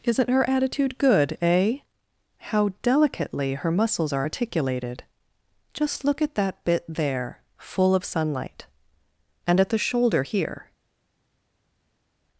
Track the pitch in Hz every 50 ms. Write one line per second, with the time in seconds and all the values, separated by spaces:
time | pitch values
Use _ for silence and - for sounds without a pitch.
0 | - 240 226 - 254 - 254 262 262 - 262 262 262 262 - - 277 262 269 _
1 | 285 269 214 165 143 143 160 - 175 170 175 180 190 214 254 285 _ _ _ _
2 | _ _ _ _ _ _ _ _ - - - 214 208 202 190 _ - 240 254 294
3 | 302 285 - - 160 - - 139 139 135 135 139 - 165 165 185 220 220 - -
4 | 160 147 143 135 135 156 - - 240 - - 175 139 131 127 127 123 120 123 -
5 | - _ _ _ _ _ _ _ _ _ _ _ _ _ _ - 302 294 - -
6 | - 277 285 - 311 302 _ - 196 196 - _ _ - 170 - - - 160 165
7 | 156 143 135 127 123 123 - _ _ _ _ _ - - - - 185 185 190 185
8 | - - - 170 156 156 147 131 131 - _ - - _ _ _ _ _ _ _
9 | _ _ _ _ _ _ _ _ _ - 175 180 190 - 226 214 - - - 240
10 | 240 233 185 139 139 - - 202 160 - - - - _ _ _ _ _ _ _
11 | _ _ _ _ _ _ _ _ _ _ _ _ _ _ _ _ _ _ _ _
12 | _ _ _ _ _ _ _